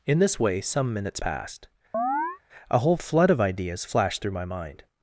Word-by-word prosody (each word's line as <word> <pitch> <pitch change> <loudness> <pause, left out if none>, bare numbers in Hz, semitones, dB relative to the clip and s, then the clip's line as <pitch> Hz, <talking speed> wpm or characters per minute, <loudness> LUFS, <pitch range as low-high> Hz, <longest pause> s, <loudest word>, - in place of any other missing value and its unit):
In 145 +3 +4
this 195 0 +4
way 95 0 +1
some 130 +2 -1
minutes 100 -2 -5
passed. - - -6 1.0
A - - +4
whole 175 +2 +4
flood 165 +4 +4
of 180 - +4
ideas 90 -3 -2
flashed - - +1
through 100 - -4
my 90 -1 -5
mind. 90 -5 -9
100 Hz, 180 wpm, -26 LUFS, -, 1.0 s, In